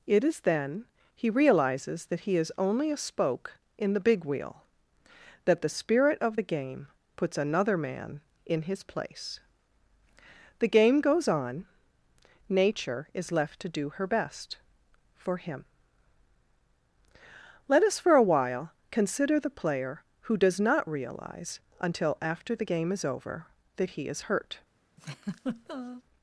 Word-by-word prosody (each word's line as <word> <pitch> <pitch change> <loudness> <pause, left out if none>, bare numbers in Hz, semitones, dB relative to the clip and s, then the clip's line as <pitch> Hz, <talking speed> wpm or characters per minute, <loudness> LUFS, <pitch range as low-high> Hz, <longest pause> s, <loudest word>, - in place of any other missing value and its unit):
It 205 0 +5
is 315 +2 0
then 165 +4 0 0.3
he 235 - -1
realizes 165 - +3
that 175 -1 -5
he 185 0 0
is 160 -1 -1
only 225 +11 +1
a 295 - -3
spoke - - -3 0.2
in 205 -3 0
the 210 - +1
big 220 -3 +3
wheel; 140 -1 -6 0.8
that 175 -2 +4
the 155 - 0
spirit 250 - +3
of 230 -1 -1
the 225 - 0
game 140 -5 -6 0.3
puts 175 -1 -3
another 180 +8 +2
man 145 0 -7 0.3
in 165 -1 -1
his 195 +3 -6
place. - - -9 1.2
The 230 - +3
game 230 +6 +7
goes 295 0 +3
on. 150 - -1 0.8
Nature 190 - +1
is 180 -2 -6
left 155 -2 -1
to 190 - -7
do 150 -4 -4
her 195 +3 -5
best 220 +4 -3 0.6
for 180 -1 -4
him. 170 -2 -10 2.0
Let 280 +2 +6
us 425 -3 +4
for 340 -3 +6
a 270 - +10
while 145 - +2 0.2
consider 280 +8 +2
the 295 0 -4
player 140 - -4 0.2
who 225 - 0
does 190 -1 +4
not 215 -5 +3
realize, 150 +3 -8 0.2
until 170 -4 -1
after 165 +9 -3
the 220 - -4
game 175 -5 -1
is 195 -4 -3
over, 135 - -6 0.3
that - - -2
he - - -8
is - - -6
hurt. - - -3
185 Hz, 140 wpm, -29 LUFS, 155-225 Hz, 2.0 s, a